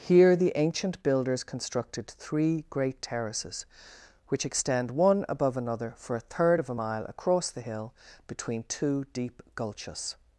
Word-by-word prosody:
Here 180 0 +10
the 180 0 +3
ancient 165 +4 0
builders 130 -2 +2
constructed 120 -2 -5
three 155 0 -1
great 130 -2 -2
terraces, 115 -3 -4 0.6
which - - 0
extend 125 -1 +1
one 190 +9 +5
above 135 -3 +1
another 115 -2 -4
for 120 - -5
a 115 0 -6
third 170 +4 +4
of 165 -6 -3
a 125 - -4
mile 110 -2 -4
across 180 -1 +1
the 125 - -10
hill 110 -1 -8 0.3
between 115 -1 -6
two 140 -1 -1
deep 125 -1 -6
gulches. 110 -4 -6
130 Hz, 150 wpm, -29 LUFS, 120-160 Hz, 0.6 s, Here